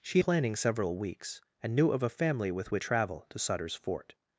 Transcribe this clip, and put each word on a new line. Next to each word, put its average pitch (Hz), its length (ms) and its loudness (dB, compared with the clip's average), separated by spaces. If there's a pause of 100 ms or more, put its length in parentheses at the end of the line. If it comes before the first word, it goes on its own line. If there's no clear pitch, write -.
She - 180 2
planning 156 380 4
several 101 420 0
weeks, - 440 -8 (200)
and 113 140 -4
knew 151 160 6
of 127 100 0
a 117 80 0
family 131 420 0
with 92 220 -4
which 101 120 0
travel 98 500 -2
to - 80 -12
Sutter's 85 380 -4
Fort. - 380 -6 (240)